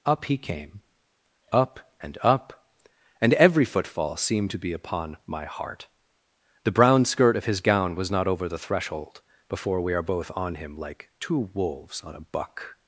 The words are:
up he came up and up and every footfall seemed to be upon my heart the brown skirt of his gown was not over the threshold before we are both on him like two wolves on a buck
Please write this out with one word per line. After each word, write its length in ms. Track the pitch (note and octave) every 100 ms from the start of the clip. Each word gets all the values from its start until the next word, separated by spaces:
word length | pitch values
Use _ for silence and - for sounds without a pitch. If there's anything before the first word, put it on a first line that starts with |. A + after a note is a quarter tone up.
up 200 | - D3+
he 120 | - -
came 440 | - D#2 D2 G2+ _ _ _ _ _ _ _
up 280 | A#2 C3 - _ _
and 160 | D2 D2
up 420 | A2+ C3 - - _ _ _ _ _ _
and 120 | A#2
every 300 | D3+ F3 D#3+
footfall 520 | B2 G2 - - D#2 -
seemed 340 | - A2 G2+
to 80 | F2+
be 120 | F2+
upon 440 | E2 - F2+ D#2+ D2+ -
my 180 | D#2+
heart 440 | D2+ - - - - _ _ _ _ _ _ _
the 80 | A2+
brown 340 | G2 B2 C3
skirt 300 | B2 - B2
of 120 | G#2 A#2
his 140 | G2
gown 340 | A2 G2+ F2+
was 160 | E2+ F#2
not 160 | G2 F#2
over 220 | F2+ F2+
the 100 | E2
threshold 640 | - F#2+ - D#2 D2+ - _ _ _
before 320 | F#2+ G2+ F#2
we 120 | F2+
are 100 | F2
both 280 | E2+ F2+ E2 -
on 180 | F2+
him 220 | D2+ D#2 D2+
like 340 | D2+ D2 - _
two 320 | - D#3 G2+
wolves 500 | G2 F2+ C#2 - -
on 120 | D#2+
a 60 | D#2
buck 560 | D#2 D#2 - - - -